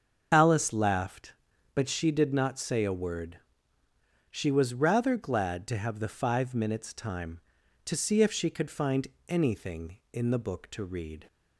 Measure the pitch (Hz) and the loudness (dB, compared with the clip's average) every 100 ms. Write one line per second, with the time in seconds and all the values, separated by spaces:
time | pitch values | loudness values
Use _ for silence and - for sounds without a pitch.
0 | _ _ _ 156 165 156 - 110 104 95 | _ _ _ 6 8 6 2 0 2 2
1 | 92 - - _ _ _ _ - 127 - | -2 -10 -20 _ _ _ _ -4 -2 0
2 | 160 147 143 135 131 131 - 120 104 92 | 0 2 2 2 0 -4 -2 0 0 -2
3 | 90 85 85 87 _ _ _ _ _ _ | -4 -6 -8 -14 _ _ _ _ _ _
4 | _ _ _ - 151 139 127 120 156 214 | _ _ _ -4 2 4 2 2 4 4
5 | 254 247 - 117 92 90 - 110 113 107 | 2 -2 0 0 0 -2 -4 -4 -4 -4
6 | 107 - 123 120 127 127 110 110 - - | -6 -2 0 2 0 -2 -2 -2 -6 -10
7 | 110 90 85 85 _ _ _ _ - 160 | -6 -6 -6 -10 _ _ _ _ -8 -4
8 | - 214 214 - 165 - 151 - 143 135 | 0 4 2 2 -4 -2 -6 -2 0 0
9 | 131 _ - 175 147 101 95 82 82 92 | -2 _ -4 0 0 0 -6 -10 -12 -14
10 | _ 120 120 123 107 90 - - 92 90 | _ -4 -2 0 -2 -6 -8 -10 -6 -6
11 | 80 78 - _ _ | -8 -12 -18 _ _